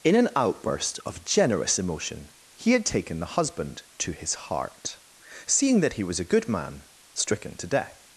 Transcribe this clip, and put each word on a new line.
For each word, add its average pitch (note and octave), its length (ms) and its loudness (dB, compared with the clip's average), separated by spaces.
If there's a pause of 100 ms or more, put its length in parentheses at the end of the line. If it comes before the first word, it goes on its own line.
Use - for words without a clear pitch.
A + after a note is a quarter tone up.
In E3 120 6
an A#3 200 6
outburst F2+ 680 0
of - 180 -10
generous A2+ 540 2
emotion D#2+ 540 -4 (240)
he - 160 2
had B3 160 4
taken E2+ 320 -2
the - 180 -4
husband D2+ 460 -4 (160)
to F2+ 140 -4
his - 220 -6
heart, - 680 -6 (440)
seeing C4 360 4
that D3 140 2
he G#2 100 -2
was F2 160 -2
a F2 40 -2
good A3 240 2
man C#2+ 360 -4 (300)
stricken - 420 -4
to - 100 -10
death. A2+ 320 -2 (200)